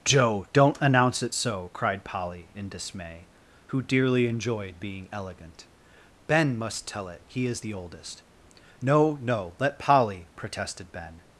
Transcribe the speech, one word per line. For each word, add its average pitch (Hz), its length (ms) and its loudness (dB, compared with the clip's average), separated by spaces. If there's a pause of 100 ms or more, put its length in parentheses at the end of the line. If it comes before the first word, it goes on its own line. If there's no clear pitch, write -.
"Joe, 117 480 2
don't 143 300 6
announce 127 400 4
it 120 140 -4
so," 95 400 -4
cried 98 320 -2
Polly 87 500 -8
in 101 140 -8
dismay, 87 580 -12 (400)
who 135 160 -4
dearly 127 440 2
enjoyed 107 520 -4
being 95 320 -10
elegant. 90 560 -12 (600)
"Ben 151 300 2
must 110 300 -6
tell 98 220 -8
it; 85 180 -16
he 127 200 -4
is 120 160 -6
the 107 120 -8
oldest." 85 500 -12 (600)
"No, 151 400 4
no; 107 360 -2
let 143 200 -2
Polly," 107 580 4
protested - 560 -8
Ben. 85 300 -12 (180)